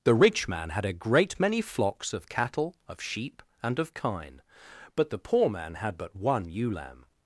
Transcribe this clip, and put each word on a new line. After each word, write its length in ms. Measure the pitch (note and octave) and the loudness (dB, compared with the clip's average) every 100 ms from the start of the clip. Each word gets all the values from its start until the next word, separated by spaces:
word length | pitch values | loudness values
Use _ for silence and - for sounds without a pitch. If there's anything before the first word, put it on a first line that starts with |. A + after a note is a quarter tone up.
The 120 | - | 6
rich 320 | A#2 A3 - - | 8 8 6 -4
man 220 | E2+ E2 | -4 -4
had 140 | F2 | -2
a 100 | G2 | -2
great 460 | F2 A2+ C3+ F#3 - | -4 2 4 4 0
many 220 | G3 A3+ | 0 0
flocks 500 | - - G2+ - - | -4 0 0 -2 -8
of 160 | G2 - | -8 -6
cattle, 480 | - B2 - D#3+ _ - | -4 -2 -2 -6 _ -18
of 160 | - | -12
sheep, 400 | - G#2+ C3 - _ _ | -8 -8 -8 -12 _ _
and 160 | A#2 B2 | -4 -2
of 160 | D#3 | -4
kine; 480 | - B2+ F#2 D2 C2 _ - - - - | -4 -4 -4 -10 -18 _ -20 -20 -20 -6
but 160 | - D#3 | -2 0
the 80 | G#2 | -2
poor 280 | - A#3+ F#3+ | 0 2 2
man 280 | F#2+ D#2+ | 0 -8
had 200 | E2 A2 | -6 -6
but 200 | E2 E2+ | -6 -12
one 340 | F#2+ A2+ B2+ E2+ | -4 0 0 -2
ewe 220 | F#2 A#2+ | -4 -4
lamb. 340 | F2+ C2+ B1+ B1+ _ | -4 -10 -16 -20 _